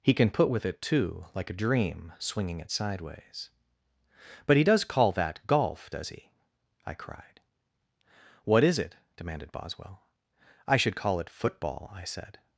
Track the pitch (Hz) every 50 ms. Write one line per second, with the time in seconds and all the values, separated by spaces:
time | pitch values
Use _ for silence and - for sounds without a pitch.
0 | _ - 127 - 120 104 - - 170 139 123 110 - 95 87 _ - - 156 143
1 | 101 85 82 85 85 - _ 95 90 - 92 92 107 113 135 127 104 82 - 80
2 | 82 82 - - - - - 107 98 90 85 82 78 - - - 107 104 98 78
3 | 80 76 - - - _ - - - - _ _ _ _ _ _ _ _ _ _
4 | _ _ _ _ - - - - _ - 143 143 156 185 220 214 - - - 135
5 | 120 101 92 95 85 78 78 - _ - 139 147 127 80 80 - - - - 73
6 | 76 - - - _ _ _ _ _ _ _ _ _ _ _ _ _ - 90 -
7 | - - - - - - _ - _ _ _ _ _ _ _ _ _ _ _ _
8 | _ _ _ - - - - _ _ 107 107 113 135 170 175 123 85 85 - _
9 | _ _ _ - 87 85 80 76 - - - - - - - - - 95 95 -
10 | _ _ _ _ _ _ _ _ _ _ _ _ _ - 135 127 - 117 95 -
11 | - 104 95 87 82 - - - - 123 - _ 82 76 67 69 - - - 92
12 | 90 - - - - - - - _ _ _